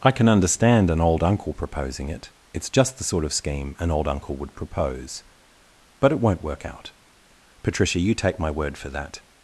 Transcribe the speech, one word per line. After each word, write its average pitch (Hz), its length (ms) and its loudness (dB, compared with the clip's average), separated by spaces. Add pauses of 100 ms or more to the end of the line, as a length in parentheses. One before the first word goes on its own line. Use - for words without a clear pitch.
I 135 80 6
can 117 160 4
understand 107 600 4
an 80 100 2
old 82 240 2
uncle 87 300 0
proposing 69 560 -8
it - 220 -12 (220)
it's - 160 -8
just - 280 2
the - 60 -8
sort 87 200 -2
of 73 100 -4
scheme 69 460 -6
an 87 120 0
old 76 160 0
uncle 71 300 -4
would 69 160 -10
propose 65 720 -6 (760)
but 139 120 6
it 147 80 0
won't 104 240 2
work 76 240 -8
out, - 280 -14 (680)
Patricia, 92 380 0
you 98 140 2
take - 260 0
my 80 100 -2
word 73 280 -4
for 78 120 -12
that!" 71 320 -10 (220)